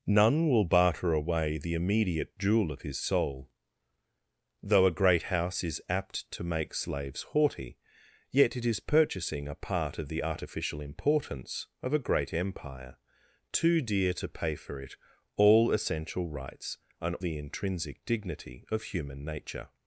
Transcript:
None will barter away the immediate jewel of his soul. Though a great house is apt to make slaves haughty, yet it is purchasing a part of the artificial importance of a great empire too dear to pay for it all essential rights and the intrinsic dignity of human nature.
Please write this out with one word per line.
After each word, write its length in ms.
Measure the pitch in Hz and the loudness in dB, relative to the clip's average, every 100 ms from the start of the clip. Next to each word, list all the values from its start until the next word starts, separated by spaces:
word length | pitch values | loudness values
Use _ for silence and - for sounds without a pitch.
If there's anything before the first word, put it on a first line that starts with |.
None 440 | - 104 107 151 165 | 4 6 6 4 4
will 160 | 120 | 4
barter 480 | 90 90 90 85 90 | 6 6 6 2 0
away 460 | 78 76 82 78 78 | 0 2 0 0 -2
the 160 | 82 | -2
immediate 640 | 82 90 110 95 80 71 - | 0 2 2 2 0 -4 -2
jewel 320 | 98 113 87 | 0 2 0
of 100 | 69 | -4
his 180 | 73 69 | -6 -6
soul. 500 | - 92 78 67 65 _ _ _ _ _ _ _ _ _ _ _ | -2 0 0 -4 -14 _ _ _ _ _ _ _ _ _ _ _
Though 220 | 101 101 | 2 6
a 60 | 92 | 6
great 320 | 82 95 87 | 4 4 4
house 400 | - 87 87 - | 2 -2 0 -2
is 180 | 87 78 - | -4 -6 -4
apt 400 | 92 - - - | -4 -2 -12 -10
to 120 | - | -8
make 300 | 85 82 80 | -4 -2 -2
slaves 480 | - - 71 69 - | -6 -4 -4 -4 -8
haughty, 560 | - 147 147 - 64 - _ _ _ _ _ | -2 2 2 0 -12 -14 _ _ _ _ _
yet 240 | 135 123 | 4 4
it 100 | 127 | 4
is 140 | 117 107 | -2 -2
purchasing 680 | - 151 156 - - 73 71 | 2 2 2 -2 -6 -6 -6
a 80 | |
part 440 | - - 92 76 - | -8 -4 -2 -2 -4
of 100 | 73 | -4
the 140 | 78 | -4
artificial 580 | 78 80 76 82 - 76 | -2 -4 -6 -6 -6 -6
importance 840 | 73 73 147 151 - 65 - - - _ | -8 -2 0 0 -2 -10 -8 -12 -12 _
of 120 | - | -4
a 60 | 80 | -2
great 340 | - 82 71 | 0 0 0
empire 640 | 82 95 - 69 65 64 - _ _ _ _ _ | -2 -2 -6 -10 -10 -12 -16 _ _ _ _ _
too 300 | - 165 170 | 0 2 2
dear 320 | 117 101 92 | 0 2 2
to 160 | 87 87 | 0 -6
pay 260 | - 82 | -4 -4
for 240 | 73 - 69 | -4 -8 -10
it 160 | 67 - _ _ _ | -10 -14 _ _ _
all 380 | - 104 113 113 | 4 8 8 6
essential 560 | 95 - 80 80 92 85 | 0 0 -4 -2 -4 -4
rights 480 | 73 67 - - - _ _ | -4 -8 -10 -12 -12 _ _
and 160 | 85 87 | -4 -2
the 180 | 92 78 | -2 -4
intrinsic 680 | 73 - 98 92 76 69 - | -6 -4 -2 -2 -4 -10 -4
dignity 580 | 117 95 76 - 62 - | -2 -2 -6 -8 -14 -6
of 140 | 110 | -6
human 400 | - 87 71 67 | -2 -4 -4 -6
nature. 440 | 73 78 - 67 53 _ | -6 -6 -8 -10 -12 _